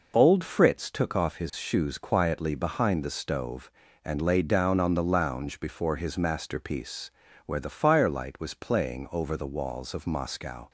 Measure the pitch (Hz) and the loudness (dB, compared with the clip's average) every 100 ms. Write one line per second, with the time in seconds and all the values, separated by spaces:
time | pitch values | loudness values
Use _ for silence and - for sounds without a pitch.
0 | _ 113 143 190 - - 147 - - - | _ 6 8 6 2 6 6 6 -8 -2
1 | 127 98 82 - 82 - - 104 76 - | 0 2 0 -2 -6 -6 0 2 2 -4
2 | - 120 85 80 80 71 85 - 113 87 | 0 2 2 0 -2 -2 -4 0 0 2
3 | 71 - - 71 62 65 - _ - _ | -2 -6 -4 -4 -4 -8 -12 _ -20 _
4 | 71 73 85 92 78 98 92 92 87 87 | -6 -2 2 2 2 2 2 2 2 2
5 | 85 90 78 64 71 - 78 - 82 73 | 2 2 0 -2 -6 -6 -10 -4 -2 -2
6 | 80 92 85 80 - 69 - 73 - - | -4 -2 0 -2 -4 -8 -4 -6 -6 -14
7 | - _ _ - - 76 71 - 151 156 | -14 _ _ -20 -6 -6 -6 0 2 4
8 | 107 67 65 - 80 - - 117 67 64 | 2 0 -8 -8 -10 -10 -2 0 0 -6
9 | 69 85 73 76 71 71 67 62 65 85 | -6 -4 -2 -4 -4 -4 -4 -6 -8 -6
10 | 87 76 64 - 73 62 57 | -4 -4 -4 -8 -10 -12 -14